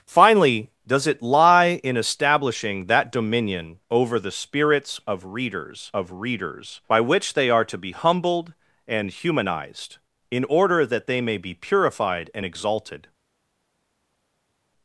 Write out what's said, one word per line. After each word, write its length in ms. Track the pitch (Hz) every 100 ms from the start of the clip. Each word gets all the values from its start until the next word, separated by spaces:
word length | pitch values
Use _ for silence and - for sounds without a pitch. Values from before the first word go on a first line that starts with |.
Finally, 640 | - 170 202 214 151 110 107 _
does 220 | - 135 143
it 140 | -
lie 580 | 120 143 170 175 175 175
in 140 | 131 123
establishing 880 | 110 - 143 147 139 - 110 98 90
that 240 | 120 131
dominion 680 | 127 110 120 107 92 80 82 _
over 300 | 131 123 117
the 120 | 95
spirits 680 | - - 139 151 143 - - -
of 160 | 95
readers 680 | 92 110 123 98 - - -
of 160 | 104 87
readers 720 | 92 117 113 90 - - - _
by 120 | 110
which 340 | 120 190 -
they 140 | 151 127
are 160 | 117
to 120 | 110 92
be 140 | 95
humbled 640 | 85 165 180 175 175 170 _ _ _ -
and 240 | 110 98
humanized, 840 | - 170 147 98 80 71 - - - _ _ _
in 140 | 123
order 400 | 131 156 190 175
that 220 | 123 117 -
they 140 | 127
may 160 | 117 104
be 160 | 92
purified 760 | 90 - 196 160 - 101 87 82
and 120 | 113
exalted? 640 | 90 - 104 107 - 71 _ _ _ _ _ _ _ _ _ _ _ _ _ _ _ _ _ _